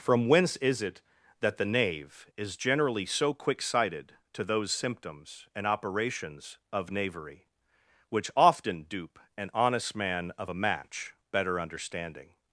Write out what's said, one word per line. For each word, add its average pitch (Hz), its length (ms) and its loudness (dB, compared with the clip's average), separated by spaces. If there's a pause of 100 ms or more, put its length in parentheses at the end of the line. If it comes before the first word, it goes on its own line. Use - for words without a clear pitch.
From 120 260 4
whence 170 280 6
is 131 260 0
it 92 220 -4 (380)
that 107 160 2
the 101 80 2
knave 95 600 0 (100)
is 101 220 -6
generally 127 480 2
so 147 300 0
quick - 260 -2
sighted 92 520 -2 (200)
to 110 100 -6
those 107 280 0
symptoms 85 840 -8
and 104 140 -4
operations 104 920 -4 (160)
of 92 160 -4
knavery, 87 560 -6 (640)
which 107 260 -2
often 139 460 4
dupe 82 380 -10 (180)
an 98 160 -8
honest 120 420 2
man 90 440 -2
of 92 100 -6
a 90 80 -8
match 92 600 -4 (180)
better 92 260 0
understanding? 80 760 -8 (180)